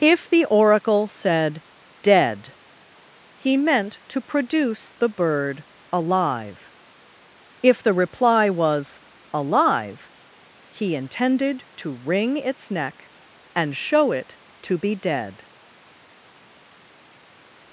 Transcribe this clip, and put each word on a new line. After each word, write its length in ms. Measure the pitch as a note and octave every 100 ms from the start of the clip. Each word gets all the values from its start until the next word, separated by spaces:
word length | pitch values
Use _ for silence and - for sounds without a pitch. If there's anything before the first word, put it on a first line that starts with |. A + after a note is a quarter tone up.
If 260 | D4+ E4+ -
the 180 | E4+
Oracle 640 | D4+ G#3 G#3+ G#3 - G#3 G#3
said 540 | - F#3+ E3 D#3 D3+ - - - -
"dead," 540 | G3+ F#3+ C3 G#2 - - - - - - - - - -
he 180 | C4+
meant 440 | C4+ D4+ B3+ G3+ - -
to 120 | C4+
produce 760 | - D4 B3 D#4+ C4 A3 - -
the 120 | A#3
bird 540 | G#3 E3+ D3 C#3 C#3 - - -
alive: 800 | F3+ E3 F#3 E3 A#2+ G#2+ F#2+ - - - - - - - - - -
if 200 | B3+ A#3+
the 100 | A3+
reply 560 | F#3 F3+ - A#3+ A3+ G#3
was 520 | F3 D#3+ D3+ C#3+ - - - -
"alive," 760 | D#3 C#3+ A3 D#4+ C#3+ G#2 A2 - - - - - - -
he 260 | - G3+
intended 720 | D3 C3 - B3+ C4 C4+ C4 - -
to 200 | E3 B2
wring 380 | B2+ F#3+ A3+ C#4+
its 340 | E3+ - -
neck 400 | F#3 C3+ - - - - - -
and 200 | F3 D#3
show 360 | C#3 - D4+ C#4+
it 260 | C3+ - - - -
to 160 | - F3
be 180 | G3+
dead. 520 | G3+ F#3 C#3 G2+ F#2+ - - - - - - - - - - - - - - - - - - - - - - -